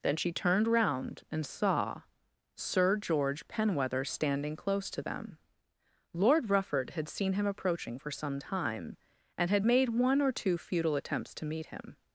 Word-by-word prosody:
Then 145 - +1
she 175 - 0
turned 180 +5 +2
round 225 - +1
and 155 -1 -2
saw - - 0 0.5
Sir 185 +3 +2
George 150 -7 -1
Penwether 135 -12 0
standing 145 0 -1
close 195 +3 -2
to - - -4
them. - - -7 0.7
Lord 225 - +4
Rufford 190 -10 +1
had 155 -3 -4
seen 190 +3 -1
him 205 +2 0
approaching 180 - -2
for 150 +3 -8
some 140 -1 -4
time, 140 - -4 0.4
and 175 +1 +1
had 205 +1 +3
made 250 +1 +5
one 255 +4 +3
or 270 -2 +3
two 185 -7 0
futile 165 -3 0
attempts 140 - -3
to 155 - -7
meet 160 +1 -5
him. - - -12
175 Hz, 165 wpm, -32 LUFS, 150-205 Hz, 0.7 s, made